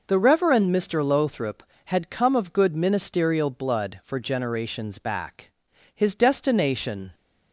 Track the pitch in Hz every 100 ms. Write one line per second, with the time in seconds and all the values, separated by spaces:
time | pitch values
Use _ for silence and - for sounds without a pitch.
0 | - 190 226 320 349 247 190 180 - 160
1 | 143 143 151 - 110 - _ _ - 185
2 | 165 - 247 269 180 - 190 156 180 202
3 | - 185 165 160 147 123 131 113 101 98
4 | _ 135 113 131 123 117 113 - 107 98
5 | 113 98 80 - - _ _ _ _ _
6 | 214 - 240 277 - 226 143 127 - 98
7 | 95 - _ _ _